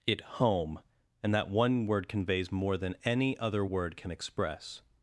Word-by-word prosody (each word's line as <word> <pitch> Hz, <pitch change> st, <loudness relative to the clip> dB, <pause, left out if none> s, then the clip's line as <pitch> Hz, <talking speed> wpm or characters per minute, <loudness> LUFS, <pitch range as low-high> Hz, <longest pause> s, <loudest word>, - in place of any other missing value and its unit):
It -, -, +3 dB
home, 80 Hz, 0 st, +1 dB, 0.4 s
and 105 Hz, -1 st, +2 dB
that 105 Hz, -2 st, +2 dB
one 120 Hz, +3 st, +4 dB
word 100 Hz, -3 st, +1 dB
conveys 95 Hz, -4 st, -1 dB
more 95 Hz, 0 st, 0 dB
than 95 Hz, -1 st, -4 dB
any 130 Hz, +2 st, +2 dB
other 105 Hz, -3 st, 0 dB
word 90 Hz, -4 st, -2 dB
can -, -, -9 dB
express. -, -, -5 dB
100 Hz, 165 wpm, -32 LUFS, 95-110 Hz, 0.4 s, one